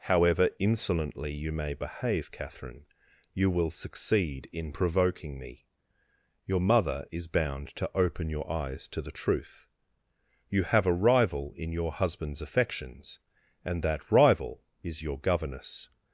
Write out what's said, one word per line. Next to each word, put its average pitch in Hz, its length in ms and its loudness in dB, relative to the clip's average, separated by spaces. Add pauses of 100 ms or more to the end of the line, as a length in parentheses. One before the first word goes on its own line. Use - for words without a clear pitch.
"However 87 520 4
insolently 82 720 0
you 76 200 -4
may 76 240 -2
behave, 80 560 -4
Catherine, 69 540 -10 (480)
you 95 160 2
will 87 200 2
succeed 78 800 0
in 80 200 -4
provoking 87 680 0
me. 62 280 -12 (800)
Your 95 140 0
mother 90 520 2
is 85 160 -6
bound 71 480 -2
to - 180 -4
open 85 360 2
your 76 200 -4
eyes 71 380 -4
to - 140 -4
the 71 100 -8
truth. - 560 -2 (800)
You 98 160 0
have 101 220 4
a 90 60 4
rival 90 640 2
in 80 180 -4
your 82 200 -2
husband's 78 500 -2
affections; 67 760 -4 (460)
and 87 180 -2
that 78 280 -2
rival 104 520 4 (200)
is 78 200 -6
your 73 160 -4
governess. 76 720 -4 (240)